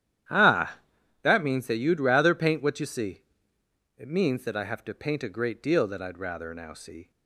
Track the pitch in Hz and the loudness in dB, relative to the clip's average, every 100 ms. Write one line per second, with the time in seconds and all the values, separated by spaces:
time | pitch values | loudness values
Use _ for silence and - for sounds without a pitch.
0 | _ _ _ 170 202 95 82 - _ _ | _ _ _ 6 6 6 -2 -8 _ _
1 | _ _ 143 208 147 131 127 113 139 170 | _ _ 2 4 2 -2 -2 -2 0 2
2 | 131 131 160 170 160 156 143 - 113 - | 4 6 4 4 0 0 -2 -4 -8 -4
3 | 104 85 _ _ _ _ _ _ _ _ | -6 -8 _ _ _ _ _ _ _ _
4 | 123 170 170 127 - 104 104 113 - - | -6 0 2 0 -2 -4 -4 -6 -8 -8
5 | 147 147 113 101 120 107 139 165 107 95 | -4 -4 -4 -4 -4 -4 0 2 2 -4
6 | 92 85 92 85 82 82 80 78 - 85 | -8 -8 -8 -6 -10 -10 -14 -16 -16 -16
7 | 85 _ | -18 _